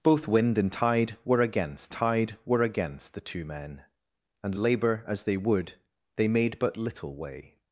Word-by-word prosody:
Both 155 -1 +5
wind 115 +1 +4
and 95 -3 +2
tide 115 0 +1
were 125 -1 +4
against 95 -11 -1
tide 115 -2 0
were 120 -1 +3
against 90 -11 -3
the - - -9
two 85 -3 -6
men, 75 -2 -11 0.6
and 100 -1 -4
labour 115 0 +2
as 105 0 0
they 100 -2 0
would 95 -3 0 0.4
they 110 0 +3
made 115 0 +2
but 125 -2 0
little 110 -11 -6
way. - - -12
110 Hz, 170 wpm, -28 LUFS, 95-115 Hz, 0.6 s, Both